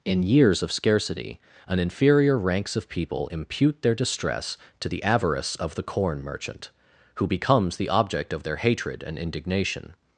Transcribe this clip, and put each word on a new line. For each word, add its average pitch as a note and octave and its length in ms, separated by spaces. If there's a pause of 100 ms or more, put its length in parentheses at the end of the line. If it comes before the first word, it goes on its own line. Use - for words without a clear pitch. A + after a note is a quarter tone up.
In F#2 200
years G#2+ 400
of E2+ 80
scarcity, - 680 (280)
an F#2 120
inferior C#3 600
ranks F#2+ 380
of G#2+ 120
people D2 400
impute G#2+ 540
their A#2 120
distress D2+ 640 (220)
to - 100
the E2+ 140
avarice F#2 540
of E2 180
the G2 80
corn D#2+ 400
merchant, - 480 (440)
who G2 120
becomes F#2 500
the G2 120
object F#2 440
of D2+ 100
their D#2 140
hatred A2+ 460
and D2+ 160
indignation. E2+ 760 (220)